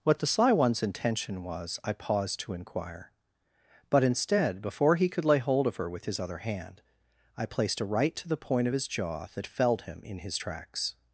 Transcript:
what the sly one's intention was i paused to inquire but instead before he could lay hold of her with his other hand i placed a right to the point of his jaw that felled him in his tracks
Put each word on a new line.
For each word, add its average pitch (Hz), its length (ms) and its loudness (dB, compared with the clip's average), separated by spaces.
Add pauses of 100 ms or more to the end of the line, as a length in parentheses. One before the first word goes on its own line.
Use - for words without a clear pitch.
what 156 140 4
the - 80 -4
sly 233 260 6
one's 131 300 4
intention 104 600 -2
was 87 400 -4
i 104 100 -2
paused 101 480 0
to - 120 -6
inquire 87 580 -8 (800)
but 139 120 6
instead 127 560 2
before 143 360 2
he 180 140 2
could 160 160 -4
lay 151 120 6
hold 131 300 2
of 117 80 -2
her 82 140 -4
with 87 160 -8
his 101 140 -4
other 87 200 -6
hand 92 420 -8 (560)
i 117 80 -2
placed - 340 -2
a 110 60 -2
right 110 300 0
to - 120 -10
the 165 100 -2
point 123 300 -2
of 123 60 -2
his 135 160 -4
jaw 82 460 -6
that 98 120 -6
felled 120 360 0
him 85 220 -12
in 95 160 -8
his 90 180 -4
tracks - 600 -6 (160)